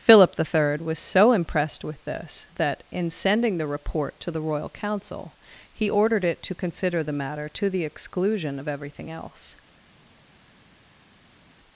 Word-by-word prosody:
Philip 210 Hz, -6 st, +10 dB
the 160 Hz, -, 0 dB
Third 150 Hz, -2 st, +1 dB
was 160 Hz, 0 st, -3 dB
so 205 Hz, +10 st, +7 dB
impressed 155 Hz, -6 st, 0 dB
with 155 Hz, -2 st, -9 dB
this -, -, -6 dB
that, -, -, -1 dB
in 175 Hz, -2 st, -3 dB
sending 205 Hz, +4 st, +2 dB
the 155 Hz, -2 st, -2 dB
report 145 Hz, 0 st, -5 dB
to 175 Hz, -, -5 dB
the 160 Hz, -1 st, -4 dB
Royal 155 Hz, -1 st, -3 dB
Council, 205 Hz, -1 st, -6 dB, 0.4 s
he 215 Hz, -1 st, -1 dB
ordered 210 Hz, 0 st, +3 dB
it 170 Hz, -1 st, 0 dB
to 185 Hz, -, -5 dB
consider 175 Hz, -1 st, -1 dB
the 150 Hz, -1 st, -5 dB
matter 150 Hz, +2 st, -5 dB
to 200 Hz, -1 st, 0 dB
the 185 Hz, -3 st, -1 dB
exclusion 175 Hz, -1 st, -2 dB
of 135 Hz, +2 st, -8 dB
everything 145 Hz, +1 st, -7 dB
else. 160 Hz, 0 st, -7 dB
165 Hz, 155 wpm, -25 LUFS, 150-195 Hz, 0.4 s, Philip